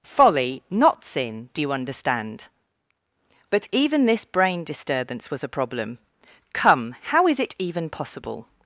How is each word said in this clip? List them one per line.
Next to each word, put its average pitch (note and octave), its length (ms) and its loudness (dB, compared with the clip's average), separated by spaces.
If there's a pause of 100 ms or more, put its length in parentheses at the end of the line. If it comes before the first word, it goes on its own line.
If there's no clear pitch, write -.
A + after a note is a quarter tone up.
Folly, C3+ 640 4
not A#3+ 360 2
sin, A#2 500 -6
do D3+ 80 -4
you C#3+ 120 0
understand?... B2 760 -4 (1000)
But - 220 0
even C#4 360 2
this A3+ 180 2
brain F3+ 400 0
disturbance C3 680 -6
was C#3 120 -6
a C#3 60 -6
problem, A#2+ 500 -4 (540)
"Come, B2+ 480 2
how F4 260 2
is C#4+ 120 2
it - 200 -4
even E3+ 300 -4
possible? B2 580 -10 (180)